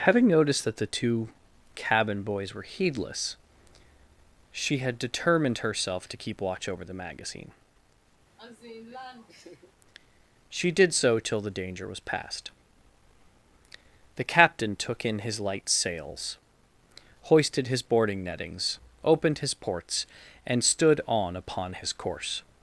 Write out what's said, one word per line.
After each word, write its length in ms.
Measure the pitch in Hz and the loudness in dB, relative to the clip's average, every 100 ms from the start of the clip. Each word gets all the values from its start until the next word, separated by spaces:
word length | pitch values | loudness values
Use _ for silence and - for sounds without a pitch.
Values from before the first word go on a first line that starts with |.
Having 240 | - 233 240 | 6 6 6
noticed 360 | 160 151 135 | 6 4 2
that 120 | 117 - | -2 -4
the 100 | 107 | -4
two 400 | - 120 117 110 - _ _ _ | 0 0 0 -2 -12 _ _ _
cabin 480 | - - 110 107 101 | -10 2 2 2 -2
boys 320 | 101 101 98 | -4 -6 -6
were 100 | 101 | -10
heedless, 720 | - - 185 127 87 - - - _ _ - - - _ - _ _ _ _ | -14 -2 -2 -2 -8 -6 -8 -8 _ _ -20 -20 -20 _ -20 _ _ _ _
she 280 | - - 143 | -8 -2 0
had 180 | 131 120 | -2 -4
determined 640 | 123 - - 165 143 113 | -6 -2 2 4 2 0
herself 500 | 113 104 - 92 - | -4 -4 -4 -4 -6
to 80 | - | -12
keep 240 | - 104 | -10 -4
watch 260 | 95 92 - | -4 -4 -6
over 160 | 90 | -8
the 180 | 90 92 | -10 -10
magazine. 480 | 87 73 - - - - _ _ _ _ _ _ _ _ 233 226 233 226 226 254 254 247 - - 170 170 - _ _ - _ _ _ _ _ | -10 -10 -12 -12 -16 -20 _ _ _ _ _ _ _ _ -20 -20 -18 -18 -16 -16 -16 -18 -20 -20 -20 -20 -20 _ _ -20 _ _ _ _ _
She 200 | - 175 | -2 0
did 220 | 165 185 | 4 4
so 260 | - 127 113 | 6 4 2
till 220 | - 110 | 0 -4
the 80 | 101 | -4
danger 400 | 98 92 90 98 | -6 -6 -8 -10
was 120 | 95 | -10
past. 500 | - - - - - _ _ _ _ _ _ _ - _ _ _ _ - _ _ - - | -8 -8 -8 -12 -14 _ _ _ _ _ _ _ -20 _ _ _ _ -20 _ _ -16 -8
The 60 | |
captain 520 | - 170 170 - 110 | 2 6 6 6 -4
took 320 | 98 - 117 117 | -2 -4 -2 -2
in 140 | 107 | -2
his 180 | 110 107 | -4 -4
light 320 | 101 98 - | -4 -4 0
sails, 640 | - - 85 71 82 - - _ _ _ _ _ - - - | 0 0 -4 -10 -10 -10 -12 _ _ _ _ _ -20 -20 -20
hoisted 440 | - 156 143 - 123 | 6 6 6 -2 -2
his 140 | 127 | -2
boarding 420 | - 117 110 98 | 2 4 4 0
nettings, 540 | 90 80 85 87 - - - _ | -6 -6 -10 -4 -4 -6 -14 _
opened 360 | - 160 165 147 | 2 4 4 0
his 160 | 143 | -4
ports, 500 | - - 90 - - - - - - - | -4 -4 -6 -4 -6 -6 -16 -20 -14 -2
and 160 | 123 | 0
stood 380 | - - 160 147 - | 2 4 6 6 2
on 280 | 113 90 | 0 0
upon 380 | 90 - - 90 | -6 -6 -6 -6
his 200 | 92 - | -6 -8
course. 500 | - 95 78 - - - _ | -6 -6 -6 -6 -8 -10 _